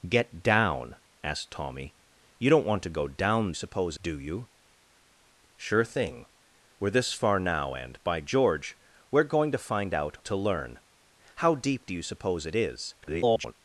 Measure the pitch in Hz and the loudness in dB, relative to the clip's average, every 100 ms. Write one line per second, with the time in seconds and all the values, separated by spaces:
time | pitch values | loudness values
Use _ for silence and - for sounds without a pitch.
0 | 87 117 - 85 110 107 104 67 60 - | 2 2 2 -2 4 6 4 0 -6 -16
1 | _ _ 80 76 - - 71 65 69 _ | _ _ -6 -6 -8 -8 -8 -8 -12 _
2 | _ _ _ _ 123 151 90 104 92 80 | _ _ _ _ 4 4 4 -2 -2 -4
3 | 71 69 95 113 104 80 - - 90 80 | -4 0 0 2 0 -4 -6 -2 -4 -4
4 | 85 76 69 92 127 _ _ _ _ _ | -8 -8 -6 -8 -10 _ _ _ _ _
5 | _ _ _ _ _ _ - 107 113 139 | _ _ _ _ _ _ 0 0 0 -2
6 | 104 - - _ _ _ _ _ 101 117 | -4 -6 -20 _ _ _ _ _ 0 2
7 | - - 107 98 92 80 71 65 64 - | 0 0 2 4 2 0 -2 -6 -10 -6
8 | - 82 73 131 123 80 - - _ - | -2 -2 0 4 4 2 -6 -16 _ -20
9 | _ 139 156 156 151 135 - 104 98 82 | _ 2 4 2 2 -2 -2 -2 0 0
10 | 73 - - 98 101 87 64 62 _ _ | -2 -6 -4 -2 0 0 -4 -12 _ _
11 | _ _ - - 170 147 139 131 - 90 | _ _ -20 0 2 2 0 -2 -4 -8
12 | - - 98 87 80 110 92 60 - - | -6 -4 -2 -2 0 0 0 -4 -12 -12
13 | - 82 120 113 - - | -6 0 2 2 -2 -12